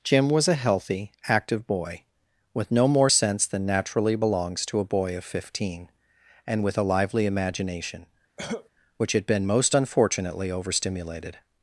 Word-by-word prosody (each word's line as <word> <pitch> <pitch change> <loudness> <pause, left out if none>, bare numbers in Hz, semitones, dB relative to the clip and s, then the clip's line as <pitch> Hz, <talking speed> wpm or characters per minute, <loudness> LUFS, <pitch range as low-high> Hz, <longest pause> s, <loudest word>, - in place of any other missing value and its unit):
Jim 135 0 +4
was 155 0 +4
a 180 - +5
healthy, 100 - -2 0.2
active 110 +1 0
boy, 90 -3 -5 0.5
with - - -5
no 120 +2 +5
more 135 -1 +5
sense 105 -6 +5
than 95 0 -5
naturally 105 +3 0
belongs 90 -6 -1
to 105 - -2
a - - 0
boy 95 -2 -2
of 90 - -9
fifteen, 90 -4 -7 0.6
and 110 -2 -2
with 100 +2 -2
a - - +3
lively 100 +3 +1
imagination, 95 -5 -4 0.9
which - - -1
had 110 -3 +1
been 105 -4 0
most 125 +7 +3
unfortunately 95 -8 +1
overstimulated. 90 -2 -4
100 Hz, 150 wpm, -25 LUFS, 95-110 Hz, 0.9 s, a